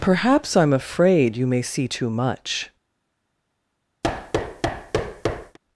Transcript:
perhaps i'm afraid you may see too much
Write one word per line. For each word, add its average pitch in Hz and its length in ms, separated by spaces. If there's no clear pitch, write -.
perhaps 208 560
i'm 151 160
afraid 139 640
you 127 80
may 127 160
see 127 260
too 120 240
much - 600